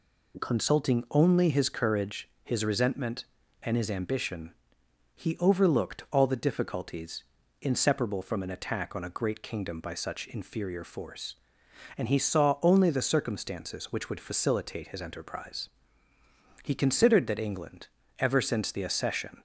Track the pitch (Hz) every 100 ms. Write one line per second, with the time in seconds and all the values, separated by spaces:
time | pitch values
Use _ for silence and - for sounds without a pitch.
0 | _ _ _ - - 117 - 151 139 120
1 | - 147 175 180 175 135 127 - 113 104
2 | 101 - - _ - 113 107 101 123 -
3 | 123 120 - _ _ _ - 120 107 95
4 | 90 131 - 85 80 _ _ _ _ _
5 | _ _ 160 - 180 185 190 131 90 -
6 | - 139 135 127 143 - 113 92 - 82
7 | 82 - _ _ _ _ 143 123 - 139
8 | 117 98 - 107 95 92 - 107 87 98
9 | 90 - 110 110 - 110 95 82 85 85
10 | 95 85 - 113 - 110 98 85 85 -
11 | 87 - - - _ _ _ - - -
12 | 110 135 - 160 147 139 175 190 185 135
13 | - 156 - 104 - 87 - 92 - 110
14 | - 104 - - 143 113 - 85 80 92
15 | 85 82 82 - - - - _ _ _
16 | _ _ _ _ _ - - 139 139 -
17 | 233 214 113 104 107 95 80 92 - _
18 | _ - 127 131 - 113 104 101 92 -
19 | 117 - - -